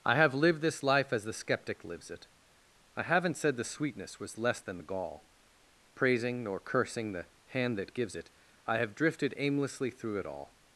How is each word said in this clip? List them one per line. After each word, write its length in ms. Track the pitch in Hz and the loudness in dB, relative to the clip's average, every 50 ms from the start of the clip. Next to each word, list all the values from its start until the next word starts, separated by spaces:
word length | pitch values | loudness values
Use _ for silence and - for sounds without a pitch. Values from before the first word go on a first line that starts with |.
| _ | _
I 120 | - 120 | 4 6
have 180 | 143 160 147 123 | 6 6 6 6
lived 280 | 139 156 175 170 151 | 6 4 4 4 4
this 200 | 151 160 147 - | 0 -2 -2 0
life 320 | - 135 135 139 131 135 131 | 2 4 4 4 4 2 -2
as 100 | 110 101 | -2 -2
the 100 | 110 110 | -4 -8
skeptic 500 | - - - 131 - - - 104 - - | -6 -2 -2 -2 -2 -2 -8 -8 -8 -8
lives 260 | 87 87 82 - - | -10 -10 -10 -10 -12
it; 180 | 85 - - - _ _ _ _ _ _ _ _ _ _ _ _ _ | -14 -14 -14 -20 _ _ _ _ _ _ _ _ _ _ _ _ _
I 80 | - 110 | -6 0
haven't 340 | 135 160 185 170 180 147 | 2 2 2 2 2 -2
said 180 | - - 151 131 | 2 0 0 0
the 60 | 120 113 | 0 -4
sweetness 560 | - - - 151 147 104 107 90 - - - | -6 -4 -4 -4 -4 -2 -6 -10 -10 -10 -10
was 180 | 104 95 - | -10 -10 -6
less 220 | 107 113 120 110 - | 0 0 0 0 0
than 200 | - - 95 | -4 -8 -10
the 60 | 87 | -8
gall; 460 | 82 - 95 95 90 80 78 76 - _ _ _ _ _ _ _ _ _ _ _ _ _ _ | -6 -6 -4 -4 -4 -4 -6 -12 -16 _ _ _ _ _ _ _ _ _ _ _ _ _ _
Praising, 500 | - 143 127 127 117 117 123 123 123 120 | 2 4 4 4 4 2 -2 -4 -4 -4
nor 160 | 104 95 87 | -4 -4 -6
cursing, 520 | - - - 131 110 - - 120 113 107 | -4 0 2 2 2 2 -2 -4 -4 -4
the 140 | 95 87 - - _ _ _ | -4 -6 -8 -10 _ _ _
Hand 320 | - - 131 123 123 117 98 | -6 -2 -2 0 0 0 -2
that 160 | 92 - _ | -4 -6 _
gives 220 | 123 120 95 - | -4 -2 -2 -4
it, 140 | 85 - - _ _ _ _ _ _ _ | -10 -12 -12 _ _ _ _ _ _ _
I 100 | - 113 | -2 0
have 160 | 113 120 107 107 | 0 0 -2 0
drifted 400 | - 147 160 151 - 147 131 - | 2 2 2 2 2 -2 -2 0
aimlessly 520 | - 139 143 143 143 139 135 - - 139 120 | 0 0 0 2 2 0 -2 -2 -2 -4 -4
through 300 | - - - 113 104 98 | -4 -4 -6 -4 -4 -2
it 80 | 85 | -4
all. 260 | 78 71 71 69 - - _ _ _ _ | -4 -8 -8 -10 -14 -16 _ _ _ _